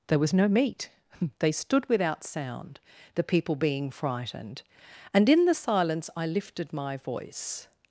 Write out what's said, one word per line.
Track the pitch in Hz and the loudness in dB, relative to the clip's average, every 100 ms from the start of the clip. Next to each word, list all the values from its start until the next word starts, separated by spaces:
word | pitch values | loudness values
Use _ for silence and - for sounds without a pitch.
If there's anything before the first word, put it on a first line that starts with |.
| - | 2
There | 151 | 2
was | 151 | 4
no | 185 208 | 4 4
meat. | 202 277 - - _ _ - 170 _ | 4 2 -4 -14 _ _ -6 -6 _
They | 160 | 0
stood | 156 - 269 254 | 0 0 0 2
without | 220 170 151 | 0 2 -2
sound, | - 160 131 123 - 139 _ - - | -8 -8 -8 -8 -12 -18 _ -20 -8
the | - | -6
people | 165 180 - | 0 0 2
being | 143 156 139 139 | 0 0 0 -6
frightened, | - 147 123 120 - 110 - _ _ - - - | -4 -4 -4 -6 -10 -12 -14 _ _ -20 -20 0
and | 202 208 | 4 6
in | 320 | 6
the | 349 | 4
silence | 330 - 202 170 160 - | 2 0 0 0 -2 -6
I | - | -8
lifted | 165 175 - - 165 | -4 -4 -6 -10 -8
my | 151 139 135 | -6 -6 -8
voice. | - 123 - - - - - _ _ | -6 -8 -8 -12 -10 -12 -14 _ _